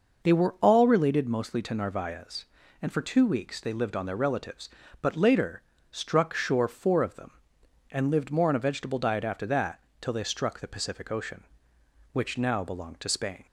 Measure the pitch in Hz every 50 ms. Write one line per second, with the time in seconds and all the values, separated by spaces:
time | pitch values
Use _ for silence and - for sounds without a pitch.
0 | _ _ _ _ _ 175 170 165 175 185 - _ - 202 214 233 240 240 240 190
1 | 151 139 139 147 139 120 113 113 113 - - 120 104 - 113 107 104 98 92 98
2 | 90 85 85 82 87 - - - - _ _ _ - - _ _ - 143 - 151
3 | 147 - - 262 262 226 156 110 90 - - - - 117 110 113 120 104 98 98
4 | 92 92 92 107 135 143 127 104 - 85 - - - - - - - - - _
5 | - 143 - 160 185 233 269 202 110 85 85 - _ _ _ _ _ _ - -
6 | - - - 156 165 160 - - - - 139 123 120 117 - - - 190 185 165
7 | 123 101 - - - - _ - _ _ _ _ _ _ _ _ _ _ - 135
8 | 135 139 151 156 135 127 147 160 170 160 143 120 117 139 143 - - 135 135 127
9 | 123 117 110 107 110 110 101 - 107 101 139 139 107 85 85 _ _ _ _ _
10 | - 127 113 113 104 - - - 139 113 - - - - - 101 - - 92 -
11 | 101 - 110 110 - - - - - _ - _ _ _ _ _ _ _ _ _
12 | - _ - 131 113 - - 123 123 127 120 104 90 85 95 90 85 82 80 _
13 | - 101 - - 113 98 90 - - _